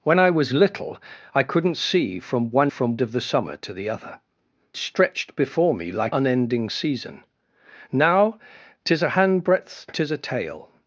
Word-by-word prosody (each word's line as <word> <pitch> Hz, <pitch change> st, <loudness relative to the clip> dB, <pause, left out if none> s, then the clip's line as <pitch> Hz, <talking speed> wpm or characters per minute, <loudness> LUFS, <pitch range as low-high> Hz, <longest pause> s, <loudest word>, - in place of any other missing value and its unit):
When 160 Hz, +3 st, +4 dB
I 185 Hz, 0 st, +7 dB
was 150 Hz, -6 st, +1 dB
little 200 Hz, +9 st, +1 dB, 0.4 s
I -, -, +5 dB
couldn't 170 Hz, 0 st, 0 dB
see 95 Hz, -, 0 dB
from 120 Hz, +3 st, -2 dB
one 140 Hz, +4 st, +3 dB
from 120 Hz, -4 st, -1 dB
of 120 Hz, -3 st, -1 dB
the 125 Hz, -1 st, -2 dB
summer -, -, -2 dB
to -, -, -11 dB
the 95 Hz, +3 st, -7 dB
other. 110 Hz, -2 st, -8 dB, 0.6 s
Stretched -, -, 0 dB
before 170 Hz, +1 st, +1 dB
me 85 Hz, +1 st, -7 dB
like 110 Hz, +6 st, -2 dB
unending 125 Hz, -4 st, +1 dB
season. 140 Hz, -2 st, -4 dB, 0.7 s
Now, 185 Hz, +10 st, +4 dB, 0.5 s
''tis 165 Hz, -1 st, +2 dB
a -, -, +2 dB
handbreadth, 185 Hz, -1 st, +1 dB
'tis 155 Hz, -1 st, -2 dB
a 155 Hz, -, -2 dB
tale. -, -, -7 dB
145 Hz, 160 wpm, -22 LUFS, 120-175 Hz, 0.7 s, I